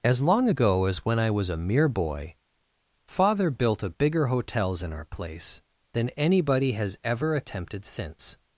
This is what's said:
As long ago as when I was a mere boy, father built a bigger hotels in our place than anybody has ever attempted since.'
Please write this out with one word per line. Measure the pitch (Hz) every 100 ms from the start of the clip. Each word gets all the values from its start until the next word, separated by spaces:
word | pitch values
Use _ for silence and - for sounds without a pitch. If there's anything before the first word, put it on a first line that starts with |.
As | 123 123
long | 143 220 254
ago | 147 113 92
as | 95 92
when | - 113
I | 113
was | 104 90
a | 82
mere | 87 120 156
boy, | 107 80 73 76 - _ _ _ _ _ _ _
father | - 196 208 180
built | 120 120 104
a | 98
bigger | - 147 160 131
hotels | 127 - 113 95 87
in | 85
our | 80
place | - - 85 80 - - _ _ _
than | 117 120
anybody | - 156 190 147 131 135
has | 107 101 -
ever | 117 120 156
attempted | 151 - 95 90 101
since.' | - - 92 - - - _